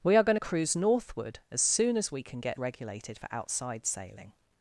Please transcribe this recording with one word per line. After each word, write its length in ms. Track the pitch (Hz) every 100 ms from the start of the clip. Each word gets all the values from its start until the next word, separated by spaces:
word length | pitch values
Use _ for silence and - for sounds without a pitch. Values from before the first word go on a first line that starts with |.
We 120 | 175
are 80 | 214
going 120 | 220
to 60 | 214
cruise 360 | - 170 160 170
northward 640 | 202 240 - - 110 - _
as 80 | 120
soon 380 | - - 240 233
as 120 | -
we 120 | 139
can 180 | - 123
get 200 | 123 -
regulated 640 | 127 - 110 104 - 107
for 80 | -
outside 520 | 117 - - 127 113
sailing. 460 | - - 95 101 95 _ _ _